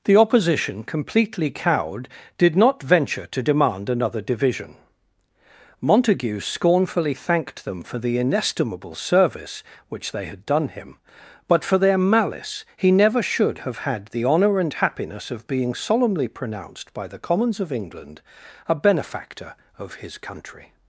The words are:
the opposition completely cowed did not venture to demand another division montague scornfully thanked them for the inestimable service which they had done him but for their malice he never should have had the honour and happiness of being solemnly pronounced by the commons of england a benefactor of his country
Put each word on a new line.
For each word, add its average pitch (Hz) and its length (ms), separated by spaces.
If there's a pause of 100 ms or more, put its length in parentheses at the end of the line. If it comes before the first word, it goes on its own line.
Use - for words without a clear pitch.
the 196 120
opposition 170 640
completely 165 680
cowed 123 580 (300)
did 175 180
not 254 260
venture 135 440
to - 160
demand 123 480
another 117 320
division 110 540 (1040)
montague 135 580
scornfully 175 720
thanked - 520
them 92 160
for - 160
the 120 180
inestimable 123 760
service 151 680 (280)
which - 220
they 101 120
had 87 220
done 147 240
him - 280 (500)
but - 180
for 190 120
their 190 200
malice 185 680 (140)
he 185 140
never 214 300
should 151 380
have 123 200
had 110 280
the 117 160
honour 190 340
and 165 140
happiness 104 580
of 110 180
being 123 260
solemnly 208 540
pronounced - 680
by 98 120
the 92 120
commons 214 420
of 165 120
england 80 500 (480)
a 165 60
benefactor 139 760 (240)
of 98 180
his - 200
country - 560 (160)